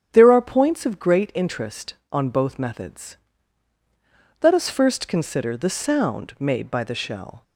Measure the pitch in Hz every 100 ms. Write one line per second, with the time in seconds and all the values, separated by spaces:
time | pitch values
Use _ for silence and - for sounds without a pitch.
0 | _ 220 233 247 240 254 285 330 254 196
1 | 180 175 208 - 180 - 110 - - -
2 | _ 143 135 131 135 - 123 - 92 -
3 | - - _ _ _ _ _ _ _ _
4 | _ _ _ _ 320 349 - - 262 -
5 | - 180 151 147 117 117 185 - - 294
6 | 180 107 - - 139 120 113 127 117 120
7 | - 104 - - _